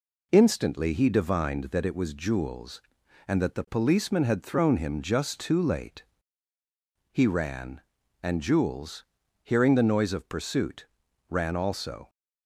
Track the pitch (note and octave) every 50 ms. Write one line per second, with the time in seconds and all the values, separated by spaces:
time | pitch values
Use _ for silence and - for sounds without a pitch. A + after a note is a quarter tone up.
0 | _ _ _ _ _ _ - G3 A#3 A3 - - - F2 - C#2+ D#2+ E2 D#2 D#2+
1 | C3 B2+ G2 A2 E2+ D#2+ F#2+ F2 D#2+ C#2+ C#2+ C#2+ C2+ C#2 - F2+ D#2+ F#2 - F2+
2 | F#2 D#2+ C#2+ C#2 D#2 G#2+ A2+ G2 D#2 B1+ B1 B1 A#1+ B1 - - _ _ _ _
3 | _ _ _ - _ - G2 F#2 F2+ F2 _ - F2 _ - A2+ A2+ C3+ E3+ G#3+
4 | - - G3+ F3+ C#3+ A#2 A2 F#2 - - - C#3+ E3+ D#3 B2+ E2 D#2 D2 D2 D2+
5 | C2+ E2 A2 C3 C#3+ - - - - - D#3+ F3 F#3 C#3 E2+ C#2 A#1+ A1 _ -
6 | - _ _ _ _ _ _ _ _ _ _ _ _ _ _ _ _ _ _ _
7 | _ _ _ - C3 A2 F2 F2 D#2+ C#2+ C2 B1+ B1+ B1+ C2 B1+ _ _ _ _
8 | _ _ _ _ - F2+ F2 E2+ D2 D#2+ D3 E3+ B2 D#2 B1+ C2+ D2+ D#2+ - -
9 | _ _ _ _ _ _ _ _ _ - A#2+ A#2 B2 C3+ C#3 B2+ A#2 A2 G#2+ G#2+
10 | G#2+ F#2 F#2+ F2 - _ - E2 - - - C#3+ F#2+ C2+ - - - _ _ _
11 | _ _ _ _ _ _ E2+ F2 E2+ E2 E2+ F2 F#2 G2+ F#2+ - - - A1+ A1
12 | A1 _ _ _ _ _ _ _ _